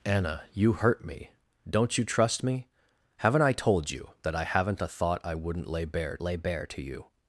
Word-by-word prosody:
"Anna, 95 -6 0
you 110 +3 +4
hurt - - +2
me. - - -12 0.4
Don't 115 +3 +3
you 120 - +3
trust 115 +1 +2
me? 130 0 -1 0.5
Haven't 155 0 +5
I 135 -2 +6
told 95 -12 +2
you - - -10
that 80 - -2
I 80 - -1
haven't 95 +4 +1
a 90 - -1
thought 90 -1 -1
I 85 -2 -4
wouldn't 85 +1 -6
lay 80 0 -3
bare 80 0 -4
lay 90 0 -2
bare 85 -2 -4
to - - -10
you?" 65 -1 -10
90 Hz, 205 wpm, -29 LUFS, 80-110 Hz, 0.5 s, I